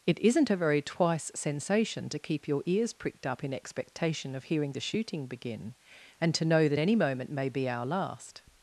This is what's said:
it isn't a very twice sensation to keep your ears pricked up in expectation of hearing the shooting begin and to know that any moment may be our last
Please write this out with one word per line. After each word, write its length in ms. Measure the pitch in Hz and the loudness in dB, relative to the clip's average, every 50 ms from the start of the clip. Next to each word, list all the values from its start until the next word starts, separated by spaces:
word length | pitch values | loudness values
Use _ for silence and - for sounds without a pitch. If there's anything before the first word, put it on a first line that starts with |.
| _ | _
it 120 | - 165 - | 0 0 4
isn't 300 | - 214 247 330 285 - | 4 4 6 6 4 4
a 60 | 202 | 4
very 260 | 180 170 151 147 147 | 2 4 2 2 2
twice 500 | 143 - - - 180 170 165 151 - - - | 0 -2 0 2 2 2 2 0 -4 -8 -10
sensation 720 | - - 156 147 147 - - 196 220 226 - - - - 214 | -6 -4 -4 -4 -4 -2 0 2 2 2 0 -4 -8 -6 -6
to 80 | - | -6
keep 300 | 147 - - 160 143 - | -6 -2 -4 -4 -4 0
your 160 | - 143 143 - | -2 -2 -2 0
ears 260 | 170 180 208 233 220 | 0 0 0 0 -2
pricked 360 | - _ - 147 - _ - | -4 _ -6 -6 -6 _ -4
up 160 | 139 123 - - | -4 -4 -4 -6
in 100 | 135 135 | -6 -6
expectation 800 | - _ - - - - - _ - 170 165 156 - - 139 131 | -8 _ -8 -8 -8 -8 -8 _ -2 -2 -2 -2 -2 -6 -8 -8
of 120 | 135 - | -10 -4
hearing 260 | - 165 151 147 139 | -2 -2 0 0 -2
the 80 | 135 - | -4 -6
shooting 480 | - - - 208 226 - - 156 135 | -6 -2 -2 -2 -2 -4 -6 -8 -6
begin 480 | 123 131 117 - 123 110 104 - 110 120 _ _ - - - - - - _ | -8 -10 -8 -8 -8 -8 -6 -10 -12 -14 _ _ -20 -20 -20 -20 -20 -2 _
and 140 | 165 170 156 | 2 2 4
to 120 | - 170 | 2 2
know 220 | 160 165 160 160 | 4 6 6 6
that 120 | 147 143 | 4 4
any 180 | 143 151 190 233 | 2 2 2 4
moment 360 | 220 165 139 131 127 127 - | 4 2 2 0 -4 -6 -6
may 180 | 151 139 135 135 | -4 -2 -2 -2
be 200 | 120 139 131 127 | -2 -2 -2 -2
our 160 | 120 120 120 | -2 -4 -4
last 580 | 131 165 196 170 131 - - - - - - _ - _ _ | -2 -2 -2 -4 -4 -6 -10 -14 -20 -20 -20 _ -20 _ _